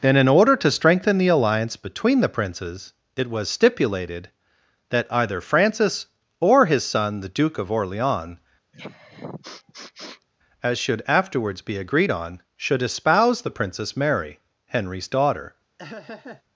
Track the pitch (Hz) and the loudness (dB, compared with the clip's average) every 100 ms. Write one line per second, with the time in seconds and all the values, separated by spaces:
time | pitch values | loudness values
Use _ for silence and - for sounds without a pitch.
0 | 135 135 131 147 226 269 151 - 160 180 | 6 6 6 6 6 4 2 4 4 4
1 | 202 196 185 160 110 110 113 - 95 - | 2 2 4 4 2 0 -2 -8 -12 -2
2 | 226 269 165 - 98 87 90 90 - _ | 2 2 2 0 -4 -6 -10 -10 -16 _
3 | _ - 123 113 101 - 240 240 127 95 | _ -6 -4 -2 -4 4 2 4 -2 0
4 | 87 87 90 _ _ _ _ _ _ 123 | -6 -10 -12 _ _ _ _ _ _ -2
5 | - 120 113 92 - 151 208 214 196 - | 0 0 0 -4 0 2 2 2 -2 -2
6 | - _ _ _ 175 269 190 135 - 110 | -12 _ _ _ 4 4 4 2 0 -2
7 | 107 104 95 110 156 156 95 110 95 101 | -2 -4 -6 -2 -2 -2 -4 -4 -4 -4
8 | 135 104 82 87 _ _ _ - - - | -2 -4 -6 -16 _ _ _ -20 -20 -20
9 | - - - - - - _ - - - | -20 -18 -16 -16 -16 -20 _ -20 -20 -18
10 | - - _ _ _ _ 123 120 - 113 | -18 -18 _ _ _ _ -4 -2 -2 -4
11 | - 160 185 135 107 95 - 101 92 147 | 0 -2 0 -4 -4 -8 -8 -8 -2 0
12 | 190 92 82 87 _ _ - 135 123 - | 0 -2 -6 -12 _ _ -4 -2 -2 -2
13 | 160 175 233 247 135 - 98 - 107 - | 2 4 4 0 -6 -6 -6 -6 -8 -4
14 | 147 120 78 - _ _ _ 123 95 92 | -2 -2 -4 -14 _ _ _ -4 -4 -8
15 | - 131 143 87 69 _ _ _ 156 320 | -4 0 0 -2 -10 _ _ _ -18 -18
16 | 165 220 262 165 _ | -16 -18 -18 -20 _